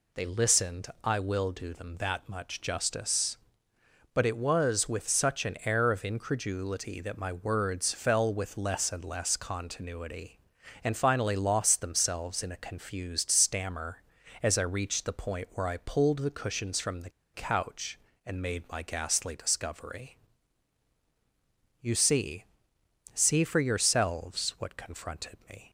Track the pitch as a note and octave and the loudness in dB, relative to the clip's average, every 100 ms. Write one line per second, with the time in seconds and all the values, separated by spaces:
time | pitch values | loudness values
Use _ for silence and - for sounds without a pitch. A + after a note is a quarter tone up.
0 | _ - F2+ G2 A#2 - F2+ F2+ - - | _ -6 -4 2 4 4 4 -6 -10 -4
1 | A2 G#2+ F#2+ G2+ F#2+ F#2 F2 E2 F2 E2+ | 0 0 2 0 0 -4 -10 -10 -12 -4
2 | G2 F#2 - F#2 F2 - - E2+ - - | -2 -2 -6 -12 -8 -6 -4 -2 -2 -2
3 | - - - - _ _ _ _ _ _ | 0 0 0 -4 _ _ _ _ _ _
4 | _ - A#2+ A2+ C3 E3 C#3 G#2+ - A2 | _ 2 2 2 2 4 4 2 0 -2
5 | - - C#3 - G#2 - A2+ A2+ A#2+ A2 | 2 2 2 0 -6 -2 0 4 4 2
6 | G2 A2+ - C3+ G#2 F#2 F#2+ G2 - G2 | -2 -4 -2 -2 -2 -2 -2 -4 -6 -6
7 | G2 G2+ F#2+ F2+ G#2+ G#2+ G2 F#2 - - | -8 -4 -4 -4 0 2 2 0 -2 2
8 | B2+ A2+ A2+ G#2 G2+ - G2 F#2 - F2+ | 4 6 4 2 -2 -2 -2 0 0 -2
9 | F2 F2 F2 - - F2+ F2 - F2 E2+ | -6 -4 0 0 0 -6 -6 -8 -8 -8
10 | E2+ F2 - _ _ _ - - A#2 G#2+ | -8 -10 -12 _ _ _ -20 -4 -2 4
11 | C3 B2+ G#2+ G2 G2 G#2+ - - F2 E2+ | 4 4 2 2 4 4 6 4 2 2
12 | - F2 F2 - F#2 F2 - F2+ - G2 | 2 0 -4 -4 -6 -8 -10 -10 -8 -6
13 | F2+ E2 - - - F#2+ F#2+ E2 E2 - | -4 -2 2 6 6 2 -4 -6 -8 -12
14 | _ _ - - A2+ G2+ F2+ G2 G2 - | _ _ -20 0 2 4 2 0 -2 -2
15 | - - - F#2 - - F#2 F2 - - | -4 -6 -6 -6 -6 -4 -4 -2 -2 4
16 | C#3+ C#3+ C#3 - G#2 - G2 F2+ - F2+ | 4 4 -2 -4 -4 -4 -2 -2 -4 -6
17 | F2 _ _ - - G#2 - - - - | -10 _ _ -10 0 0 0 -8 -10 -10
18 | _ _ - F#2 F2+ F2 - E2 E2+ E2+ | _ _ -8 -4 -4 -4 -6 -8 -6 -4
19 | D#2+ - F2+ D2+ - - D#2+ D2+ - G2+ | 0 -2 -2 -6 -2 -2 -2 -6 -12 -12
20 | C3 _ _ _ _ _ _ _ _ _ | -14 _ _ _ _ _ _ _ _ _
21 | _ _ _ _ _ _ _ _ A#2+ A2+ | _ _ _ _ _ _ _ _ -2 2
22 | - C#3+ G2 D#2 _ _ _ _ _ _ | 4 4 0 -8 _ _ _ _ _ _
23 | - - - D3+ E3 E3 C3 G#2+ - B2 | -12 2 4 4 4 2 2 4 4 6
24 | F#2+ E2+ F2 - - - - - - F2 | 4 0 -6 -4 -6 -4 -8 -8 -12 -10
25 | - D#2+ - - - - - | -8 -8 -12 -14 -18 -20 -18